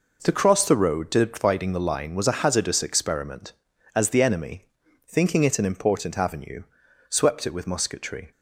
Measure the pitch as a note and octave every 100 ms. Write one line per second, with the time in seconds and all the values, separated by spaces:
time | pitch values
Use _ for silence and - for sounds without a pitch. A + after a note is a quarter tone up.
0 | _ _ - - G3 G3 - B2+ F2+ D#2
1 | D#2+ A#2 A#2 - G#2 F#2+ F#2 F2+ F2 C#2+
2 | D2+ F2 G2+ - D#3 A#2 F2+ - - -
3 | - D#2 C#2+ C2 - _ _ _ _ A2
4 | G#2+ B2+ C3 F2+ C2 F#2 _ _ _ _
5 | _ - F3 E3+ C#3+ - G2 F#2 G#2+ G2
6 | F2 G2 F2+ D2+ C2 C2+ - _ _ _
7 | _ - D3+ - - E2+ F2+ F2+ - -
8 | - - - _